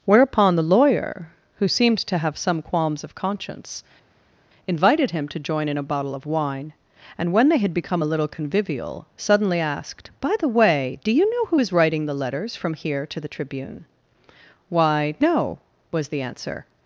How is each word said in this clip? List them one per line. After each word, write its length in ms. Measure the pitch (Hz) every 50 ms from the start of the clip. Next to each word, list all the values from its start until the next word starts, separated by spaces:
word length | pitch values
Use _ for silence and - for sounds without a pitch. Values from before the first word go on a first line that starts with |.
| _
Whereupon 500 | - 202 233 269 269 - 226 202 190 175
the 80 | 170 160
lawyer, 640 | 160 180 226 285 294 220 151 - - - - 170 160 _ _ _ _ _
who 120 | _ 202
seemed 320 | 185 - - 240 233 226 -
to 180 | - - 190
have 200 | 165 156 160 147
some 240 | - - 185 170 160
qualms 420 | - - - 170 160 156 151 147 -
of 100 | 147 -
conscience, 720 | - - 190 208 196 - - - 151 139 - - - _ _ _ _ _ _ _ _ _ _ _ _ _ _ _ _ _ -
invited 440 | 180 151 170 214 285 330 294 202
him 140 | - 160 143 147
to 120 | - 160
join 280 | 143 - 156 151 151 147
in 100 | 143 147
a 40 |
bottle 320 | 143 147 147 143 139 139 135
of 120 | 135 135
wine, 480 | 147 156 160 151 143 135 135 143 156 - _ _ _ _ _ - - - -
and 140 | 180 175
when 160 | 175 214 254 294
they 100 | 330 262
had 160 | 202 190 156
become 300 | 175 - - 185 170
a 40 | 156
little 220 | 151 160 156 151
convivial, 800 | 151 - - 151 143 143 202 202 - 151 117 78 80 67 - - _ _
suddenly 440 | - - - 208 208 214 190 175 170
asked: 500 | 160 151 143 160 151 - - - - - - _
"By 160 | - 294 403 427
the 80 | 339
way, 520 | 269 214 233 226 190 156 143 135 127 135 - _
do 80 | 214
you 180 | 226 285 381 427
know 160 | 466 480 453
who 160 | - 339 294
is 140 | 247 185
writing 320 | 180 170 160 160 160 156 151
the 100 | 147 143
letters 400 | 139 135 123 131 147 190 233 -
from 200 | - - 170 160
here 300 | - - 160 143 139 143
to 120 | - - 165
The 100 | 147 147
Tribune?" 580 | - - 147 135 - 131 135 - - - 165 _ _ _ _ _ _ _ _ - _ - - - _ _ _ _
"Why, 460 | 170 170 160 156 151 151 147 151 151 _
no," 400 | 285 339 339 247 143 90 82 - _ _ _ _ _ _
was 180 | - 160 147 -
the 120 | 160 143
answer. 460 | 131 123 - - - - - - - _ _ _ _